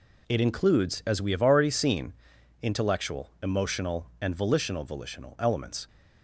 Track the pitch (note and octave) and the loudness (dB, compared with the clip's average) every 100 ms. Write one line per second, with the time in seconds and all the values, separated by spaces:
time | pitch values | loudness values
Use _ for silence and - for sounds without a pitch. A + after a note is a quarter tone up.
0 | _ _ _ A#2+ A#2+ - F#3+ C#3+ F#2 - | _ _ _ 2 2 2 4 4 2 -2
1 | - G2+ G2+ F#2 B2 C#3+ D3 - D3 F2+ | -2 0 0 2 6 6 4 0 0 0
2 | B1 - - - - _ A#2+ G#2 G#2+ F#2 | -4 -12 -20 -20 -20 _ -4 0 0 0
3 | - C#2+ C#2 _ F#2+ G2 G2 - F2+ E2+ | -2 -8 -10 _ -2 0 0 -2 -2 -4
4 | - - F#2+ F2 G2+ D3 - F2 C#2 C#2+ | -6 -6 -6 -2 0 0 0 -6 -6 -10
5 | A#1 - B1 - A#2 F2+ A#1+ - - - | -10 -14 -16 -2 0 0 -6 -12 -14 -20
6 | _ _ | _ _